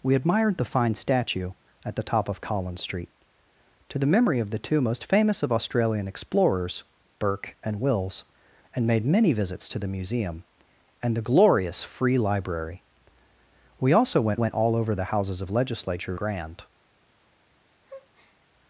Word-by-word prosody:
We 135 Hz, +1 st, +4 dB
admired 200 Hz, -, +2 dB
the 125 Hz, -, 0 dB
fine 115 Hz, -1 st, +1 dB
statue, 110 Hz, -9 st, 0 dB, 0.3 s
at -, -, -7 dB
the -, -, -3 dB
top -, -, 0 dB
of -, -, -5 dB
Collins 90 Hz, -4 st, -4 dB
Street, 90 Hz, -2 st, -6 dB, 0.8 s
to 140 Hz, -, -4 dB
the 135 Hz, -, +1 dB
memory 175 Hz, -, +4 dB
of 110 Hz, -3 st, -2 dB
the 110 Hz, 0 st, -4 dB
two 155 Hz, -1 st, 0 dB
most 120 Hz, -1 st, -1 dB
famous 210 Hz, 0 st, +3 dB
of -, -, 0 dB
Australian 115 Hz, -3 st, 0 dB
explorers, 95 Hz, -, 0 dB, 0.4 s
Burke 100 Hz, -1 st, -3 dB
and 105 Hz, -1 st, -4 dB
Wills, 110 Hz, -8 st, -1 dB, 0.5 s
and 120 Hz, -3 st, 0 dB
made 115 Hz, -1 st, +2 dB
many 180 Hz, -, +5 dB
visits 100 Hz, -5 st, -3 dB
to -, -, -4 dB
the 100 Hz, -, -5 dB
Museum, 95 Hz, -2 st, -4 dB, 0.6 s
and 120 Hz, -2 st, 0 dB
the 115 Hz, -, -1 dB
glorious 115 Hz, -, +5 dB
Free 130 Hz, 0 st, 0 dB
Library; 95 Hz, -6 st, -2 dB, 0.9 s
we 130 Hz, +3 st, +3 dB
also 245 Hz, -, +5 dB
went 110 Hz, 0 st, 0 dB
went 115 Hz, -1 st, 0 dB
all 115 Hz, +1 st, +2 dB
over 115 Hz, -1 st, 0 dB
the 95 Hz, -1 st, -4 dB
Houses 100 Hz, -3 st, -1 dB
of 95 Hz, -, -7 dB
Legislature 100 Hz, -6 st, -2 dB
grand. 90 Hz, -4 st, -6 dB
110 Hz, 155 wpm, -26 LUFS, 95-130 Hz, 0.9 s, many